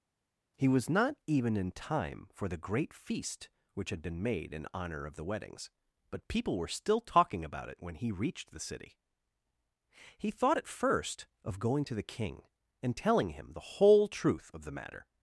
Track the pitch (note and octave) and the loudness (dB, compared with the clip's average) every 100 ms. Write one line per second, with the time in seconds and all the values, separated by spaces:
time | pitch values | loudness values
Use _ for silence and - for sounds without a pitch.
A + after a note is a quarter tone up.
0 | _ _ _ _ _ _ C3+ C3 B2 F3 | _ _ _ _ _ _ 4 4 4 4
1 | B3+ D4 - D3 A#2+ G#2+ F#2 - - D3+ | 4 0 0 2 4 2 0 -4 -4 -2
2 | D#2 A1 - - G2 E2+ - A2 E3 - | -2 -6 -16 -6 -4 -4 -2 -2 -2 -8
3 | - A3+ - - - _ _ - F#2+ E2 | -6 -6 -6 -10 -16 _ _ -8 -6 -6
4 | E2+ E2+ A2+ F#2+ - D2+ - F#2 F2 D2+ | -6 -4 -2 -2 -4 -8 -8 -6 -6 -6
5 | D2 D#2 D#2+ G#2 G1+ G1+ - _ _ _ | -8 -8 -6 -6 -8 -14 -16 _ _ _
6 | _ - _ A3+ G#3 G#2+ D#2+ - - A3 | _ -12 _ -2 0 -2 -2 -4 2 0
7 | - F#3 F3 F#2 D#2 C#2+ B1 - F2 D#2 | 4 4 4 -2 -6 -8 -10 -10 -10 -6
8 | A#2 F2+ C3+ - - - - C#2+ - _ | -4 -2 -4 -4 -14 -12 -10 -10 -12 _
9 | _ _ _ _ _ _ _ _ _ - | _ _ _ _ _ _ _ _ _ -20
10 | - _ G#3+ - C4 E4 - - C4 G2 | -20 _ -6 2 2 2 -2 -2 2 2
11 | - - - _ - F#2 A2+ C#3+ C#3+ A2 | -2 -10 -14 _ -8 -2 2 2 0 -4
12 | - - G2+ C2 _ _ _ _ B2+ A#2 | -6 -4 -6 -6 _ _ _ _ -4 0
13 | G#3+ A3+ G2 D2 B1+ - - - G3+ G#3 | 2 4 2 -4 -12 -14 -14 6 8 10
14 | G#3 - D#3 - - D#2+ D2+ C#2 - G1+ | 6 2 2 2 -4 -14 -10 -10 -10 -14
15 | - _ | -18 _